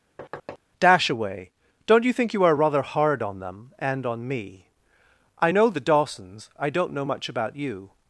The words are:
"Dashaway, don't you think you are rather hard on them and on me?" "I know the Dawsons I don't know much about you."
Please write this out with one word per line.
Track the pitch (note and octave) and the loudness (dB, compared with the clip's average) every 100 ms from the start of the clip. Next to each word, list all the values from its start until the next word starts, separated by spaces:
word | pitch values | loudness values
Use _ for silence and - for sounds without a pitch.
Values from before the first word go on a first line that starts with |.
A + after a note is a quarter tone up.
| _ - - - - - _ _ | _ -20 -16 -16 -16 -20 _ _
"Dashaway, | F3+ F3+ - B2 G2+ G2 F#2 _ _ _ - | 6 6 4 -2 -4 -6 -14 _ _ _ 4
don't | A3+ | 4
you | A#3+ | 4
think | A#3+ A#3 | 0 -2
you | G#3+ | 4
are | F3 | 4
rather | D3 D#3 D3 | 4 2 2
hard | B2+ D#3 D3+ C3+ | -2 0 0 0
on | G#2+ G2 | -4 -6
them | F#2 F#2+ B2 _ | -12 -12 -20 _
and | C#3 C3+ B2 | -6 -4 -4
on | A#2 B2 | -6 -6
me?" | C3+ G2 F#2+ _ _ _ _ _ _ _ _ | -8 -8 -16 _ _ _ _ _ _ _ _
"I | E3 | 0
know | F#3+ A3+ | 4 2
the | D#3 | 2
Dawsons | B2+ D3 D3 - F#2 G#2 - - | 2 4 2 -6 -16 -18 -20 -8
I | D3 | -4
don't | D#3 - | -2 -4
know | C#3+ | -4
much | C#3 A#2+ - | -4 -6 -6
about | B2 A2 C#3+ | -6 -6 -6
you." | C#3 G2 G2 _ | -8 -8 -14 _